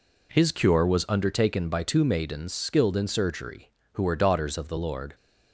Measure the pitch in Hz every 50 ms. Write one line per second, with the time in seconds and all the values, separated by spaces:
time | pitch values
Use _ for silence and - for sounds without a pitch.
0 | _ _ _ _ _ _ - 151 165 160 - - - 98 85 80 85 90 90 87
1 | - - 104 101 95 95 - - 110 104 - 98 87 82 85 85 85 - - 156
2 | 156 139 98 82 80 76 78 76 80 90 - - - - - 156 127 101 90 101
3 | 101 98 - 113 98 87 - - 65 60 - - - _ _ _ _ _ _ -
4 | 95 87 85 80 98 98 90 80 78 73 73 85 80 - 82 80 85 80 71 65
5 | 69 71 - _ _ _ _ _ _ _